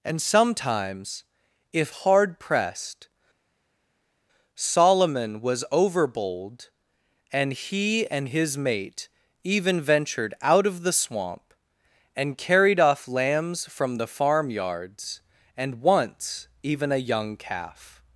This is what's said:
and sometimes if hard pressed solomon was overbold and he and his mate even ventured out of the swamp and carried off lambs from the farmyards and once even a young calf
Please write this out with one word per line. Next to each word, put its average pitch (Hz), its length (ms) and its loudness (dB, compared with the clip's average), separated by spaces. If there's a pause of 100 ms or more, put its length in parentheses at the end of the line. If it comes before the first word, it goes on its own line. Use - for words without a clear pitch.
and 160 180 -4
sometimes 110 1000 0 (480)
if 156 200 -2
hard 190 480 2
pressed - 680 -4 (1500)
solomon 160 880 2
was 123 300 -2
overbold 120 1000 0 (600)
and 139 220 -2
he 208 540 -2
and 139 220 -6
his 151 280 -2
mate 120 520 -4 (360)
even 180 360 0
ventured 147 600 0
out 180 240 4
of 180 160 -4
the 175 100 0
swamp 92 500 -4 (760)
and 139 200 -4
carried 190 440 4
off 143 260 4
lambs 147 580 -2
from 127 320 -4
the 113 120 -4
farmyards 104 1120 -2 (360)
and 127 240 -6
once - 680 0 (140)
even 143 280 -2
a 139 60 2
young 110 400 -2
calf - 680 -12 (120)